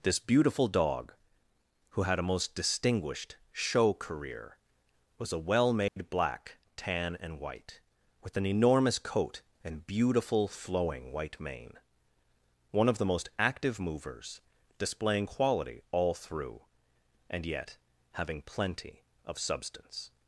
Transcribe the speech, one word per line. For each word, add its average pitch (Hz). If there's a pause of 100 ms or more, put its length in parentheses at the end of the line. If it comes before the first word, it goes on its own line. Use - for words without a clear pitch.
This 92
beautiful 135
dog, 73 (760)
who -
had 92
a 90
most 92
distinguished 90 (160)
show 113
career, 65 (640)
was 90
a 85
well 113
made 101
black, 82 (180)
tan, 87
and 82
white, 69 (420)
with -
an 98
enormous 120
coat - (200)
and 80
beautiful 113
flowing 80
white 76
mane; 64 (1000)
one 110
of 113
the 107
most 90
active 117
movers, 73 (380)
displaying 104
quality 90 (100)
all 87
through, 65 (680)
and 85
yet 78 (360)
having 78
plenty - (220)
of -
substance. - (140)